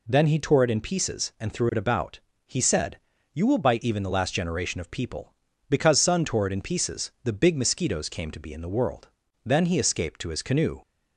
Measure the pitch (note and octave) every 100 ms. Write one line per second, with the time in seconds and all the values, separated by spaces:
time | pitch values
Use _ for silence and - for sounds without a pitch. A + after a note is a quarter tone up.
0 | - C3+ D#3 D#3 - C#3+ B2 A2 - F#3+
1 | - - - _ A2 - A#2 A2 G#2 A2+
2 | - - _ _ _ C3 - - D#2+ -
3 | _ _ _ C#3+ A3 C#4+ C3 A#2 A#2+ G#2
4 | G2 F#2+ F#2 - E2+ E2+ F2+ F#2 E2+ -
5 | B2 C#2 - _ _ _ _ C#3 D#3+ C#3+
6 | - F3 D#3 A2+ G2 G2 - F3 - D2+
7 | - _ A#2+ G2+ F3 D#3 A#2+ - E3 E2
8 | - - D#2+ E2 D#2 D2+ E2+ G#2 A2 -
9 | - _ _ _ - D3 F3 F3 - -
10 | D#2+ - E2 D#2 - C3+ C3+ C#2 _ _
11 | _